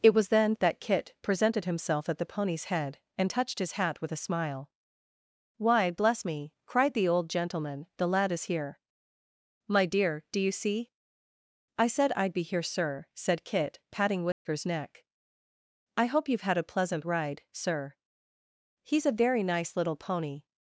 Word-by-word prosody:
It 220 -1 +10
was 215 -3 +4
then 220 0 +5
that - - +3
Kit - - 0
presented 215 +1 +2
himself 165 -3 -1
at 165 - 0
the 175 - -2
pony's 185 -5 -3
head, 155 -7 -2 0.2
and 190 0 +2
touched 250 0 -1
his 180 -4 -2
hat 180 -6 0
with 160 0 -5
a 155 - -5
smile. 150 -6 -3 0.9
'Why, 225 -5 +4
bless 220 +6 +2
me,' 155 -3 -6
cried 260 +3 +3
the 200 -7 +2
old 170 -1 +2
gentleman, 165 -4 -3
'the 180 - +1
lad 190 +1 +3
is 170 - -2
here! 150 -5 -4 0.9
My 200 -2 +5
dear, 175 -4 +1
do 200 - 0
you 195 0 +2
see?' 220 +4 -2 0.9
'I 230 +1 +5
said 280 +4 +3
I'd 195 -2 0
be 180 - 0
here, 170 0 -2
Sir,' 155 -4 -2
said 175 -3 0
Kit, 150 - -2
patting 200 -3 +1
Whisker's 165 -3 -3
neck. 170 - -5 0.9
'I 230 - +5
hope 295 +3 +1
you've 210 -6 0
had 180 -2 +3
a 170 - +2
pleasant 180 -3 -1
ride, 165 -4 -2
sir. 145 -6 -3 0.9
He's 305 0 +1
a 285 - +5
very 235 -1 +3
nice 170 -1 -1
little 170 -4 0
pony. 155 -6 -4
180 Hz, 170 wpm, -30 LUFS, 165-215 Hz, 0.9 s, It